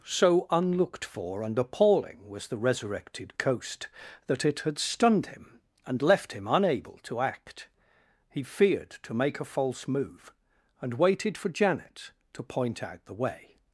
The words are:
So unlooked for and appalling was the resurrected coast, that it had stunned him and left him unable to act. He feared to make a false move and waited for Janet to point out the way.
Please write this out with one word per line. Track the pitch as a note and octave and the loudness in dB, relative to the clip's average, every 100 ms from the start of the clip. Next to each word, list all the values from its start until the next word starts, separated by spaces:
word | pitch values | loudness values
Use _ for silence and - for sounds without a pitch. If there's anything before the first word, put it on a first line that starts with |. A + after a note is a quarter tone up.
So | - - F#3 F3 - | -6 4 6 6 4
unlooked | E3 F3+ F3+ F3 - | 2 2 2 0 -2
for | - G#2 F2 G2 | -10 -8 -6 -4
and | A2 A2+ | -2 -2
appalling | B2+ - G#3 F3+ E2 D2+ G2+ | -2 4 6 6 2 -14 -14
was | G2+ - | -12 -8
the | A2+ | 0
resurrected | B2 B2+ G#2+ F#2+ - - - - | 0 0 -4 -8 -8 -14 -12 -4
coast, | C#3 A#2+ - - - - - - - | -2 -2 -6 -12 -14 -16 -20 -16 -4
that | C3+ | 0
it | D#3 D3 | 0 0
had | D#3 D3 | -6 -4
stunned | - - A#3 G#3 - | -6 4 4 4 0
him | - - - _ _ - | -12 -20 -20 _ _ -6
and | B2+ | 0
left | D3 G3 - | 4 4 2
him | G#2+ G2 | -10 0
unable | D#3 G3 A#2+ G2 - | 2 2 0 -4 -18
to | - A#2 | -8 -2
act. | B2+ - - - - _ _ _ _ _ _ | -2 -4 -18 -20 -20 _ _ _ _ _ _
He | D3+ | -10
feared | B2+ - G3+ A#2 - - | -10 2 4 4 -4 -18
to | - | -6
make | A2+ C#3+ - | 0 0 -2
a | |
false | C#3 - C3+ A#2+ - | -6 -2 -2 -4 -4
move | C#3 C3 - - _ _ _ _ _ | -2 -2 -10 -20 _ _ _ _ _
and | C3 | -8
waited | A#2+ F3+ G3 A3 E3+ | 2 2 2 -4 -4
for | G3 | -8
Janet | D3+ G3+ D3+ - - - _ _ | 2 2 2 -6 -20 -20 _ _
to | - | -16
point | B2 - B2 G#2+ | -8 -4 -2 -4
out | F#2 F2 - | -10 -12 -16
the | |
way. | G2+ B2 - - _ _ | -6 -6 -6 -20 _ _